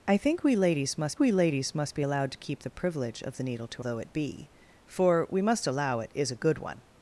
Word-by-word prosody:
I 200 0 +6
think 300 - 0
we 280 -5 +5
ladies 165 -9 +2
must 150 -2 -3
we 275 -5 +6
ladies 165 -9 +2
must 150 -2 -3
be 150 - -1
allowed 140 -1 0
to - - -9
keep 145 -3 -8
the 130 - -7
privilege 135 -9 -4
of 135 -2 -9
the 130 - -4
needle 120 -2 -5
to 125 - -10
though 120 -2 -4
it - - -10
be, 150 -3 -5 0.3
for 175 -3 +3
we 190 +1 +1
must 220 -3 +2
allow 135 -3 0
it 110 - -9
is 145 -2 0
a 125 - -7
good 155 +6 +2
one." - - -10
145 Hz, 255 wpm, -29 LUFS, 130-180 Hz, 0.3 s, I